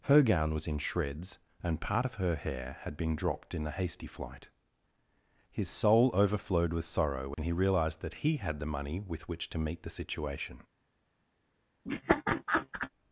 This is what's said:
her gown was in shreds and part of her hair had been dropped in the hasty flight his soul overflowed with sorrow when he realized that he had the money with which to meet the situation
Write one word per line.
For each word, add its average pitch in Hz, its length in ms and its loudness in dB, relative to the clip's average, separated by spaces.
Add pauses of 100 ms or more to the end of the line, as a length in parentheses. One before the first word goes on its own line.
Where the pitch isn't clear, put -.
her 147 180 8
gown 80 320 4
was 78 140 0
in 76 120 0
shreds 76 600 -2 (240)
and 82 160 0
part 113 260 0
of 127 100 -4
her 90 220 0
hair 65 460 -6
had 76 140 -6
been 80 200 0
dropped 80 380 -4
in 78 100 -2
the 78 80 -2
hasty 90 340 -4
flight 65 420 -10 (1000)
his 101 180 -2
soul 117 460 6
overflowed 92 580 2
with 82 140 -2
sorrow 69 420 -2
when 71 140 -6
he 78 100 -2
realized 85 500 2
that 82 140 -8
he 151 220 0
had 82 220 -4
the 76 60 -4
money 73 360 -2
with 90 260 -6
which 82 220 -6
to 82 100 -4
meet 80 240 -2
the - 60 -8
situation 69 720 -6 (2500)